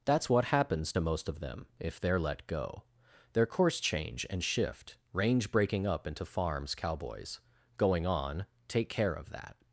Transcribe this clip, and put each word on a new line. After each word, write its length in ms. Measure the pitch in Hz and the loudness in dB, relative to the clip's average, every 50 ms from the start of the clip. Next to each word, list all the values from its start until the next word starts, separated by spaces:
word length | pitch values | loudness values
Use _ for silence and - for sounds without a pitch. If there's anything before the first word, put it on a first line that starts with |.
| _ | _
That's 240 | - 143 160 - - | 2 2 2 4 4
what 160 | 123 120 120 | 4 4 4
happens 460 | - - 143 143 - 92 80 80 - | 4 2 2 2 2 0 -2 -2 0
to 100 | - 85 | 0 0
most 260 | 82 80 80 78 - | 2 2 0 0 -2
of 120 | - 76 78 | -6 -6 -6
them 280 | 76 67 60 - - _ _ _ | -8 -8 -8 -10 -14 _ _ _
if 200 | 90 82 - - | -6 -6 -6 -2
they're 200 | - 90 92 92 | 0 2 2 2
let 260 | 80 76 71 - - | 2 0 -2 -6 -6
go 360 | - 85 78 58 50 - - - _ _ _ _ _ - - _ _ _ | -6 -4 -4 -4 -6 -8 -14 -16 _ _ _ _ _ -20 -20 _ _ _
their 120 | 113 113 | 2 2
course 340 | - - - 185 170 - - | 2 4 2 2 2 2 0
change 460 | - - - 78 78 - 60 - - - | -2 -2 -2 -2 -4 -4 -6 -8 -6 -4
and 120 | 98 90 82 | -4 -2 -2
shift, 540 | - - 123 101 64 - - - - - _ _ _ - | 0 0 0 0 0 -2 -10 -18 -20 -20 _ _ _ -2
range 380 | 90 98 113 127 123 104 - | 0 2 4 2 2 2 2
breaking 340 | - 110 104 - - 98 95 | 4 2 4 4 2 0 0
up 200 | 101 85 76 - | 0 0 -2 -2
into 180 | 76 78 - 90 | -8 -6 -6 -8
farms, 480 | - - 95 90 82 76 71 73 71 - | -6 -2 -2 -2 0 -2 -2 -4 -6 -6
cowboys 680 | - - 85 80 76 - 60 52 50 - - - - _ _ _ _ _ _ _ | -4 -2 -4 -4 -4 -6 -8 -8 -8 -10 -12 -14 -14 _ _ _ _ _ _ _
going 300 | - 107 98 92 85 85 | 2 4 4 4 4 2
on, 400 | 90 92 78 69 71 73 85 95 _ _ _ _ | 2 0 0 0 -2 -4 -6 -8 _ _ _ _
take 220 | - - 117 113 - | -2 0 0 0 0
care 240 | - - 107 95 76 | 0 0 0 0 0
of 160 | 78 78 - | -4 -8 -12
that." 300 | - - - - - _ _ _ | -12 -12 -14 -16 -18 _ _ _